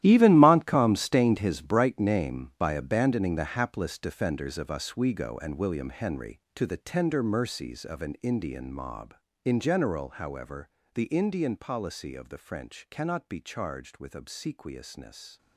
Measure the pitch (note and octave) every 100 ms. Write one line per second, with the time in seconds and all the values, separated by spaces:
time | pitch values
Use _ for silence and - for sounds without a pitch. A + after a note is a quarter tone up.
0 | F#3 A#3 A3+ D#3+ D3 E3 - D3 A#2 A#2+
1 | - C#3 A#2+ G2+ G2+ D2+ D2+ A2 B2+ -
2 | G2+ G#2 C#2+ B1+ C2 _ D#2+ D2 C2 A2
3 | C3+ A#2 F#2+ D#2+ D#2 B2 B2 - E2+ -
4 | E2+ - F2+ C#2+ C#2 E2 D2 D2 - -
5 | B2+ G2 A#1+ A#1 D#2 C#2+ G2 D#2 C2+ -
6 | A2 C#2 A1 G#1+ _ - A2+ F2 - F3
7 | E3+ D3+ A2+ G#2+ A#2+ - B1 A#1+ - D#2
8 | D#2 D2 B2 A#2+ E2 B1+ C2 C2+ B1+ A1
9 | A1 - _ _ C3 A#2+ C3 F#3 B2+ D#2+
10 | C2+ - D#2 C#2 B1 C#2 C#2+ _ _ -
11 | A#2 D#3+ G#3 F3+ D3 G#2 - B2 F2+ -
12 | D2 C2 A#1+ C#2+ - D#2 A#1+ - - -
13 | D#3+ F3 _ E2+ - - F2+ C2+ B1+ -
14 | C#2 - - - E3 - D#2 C2 - -
15 | A#1 - - - _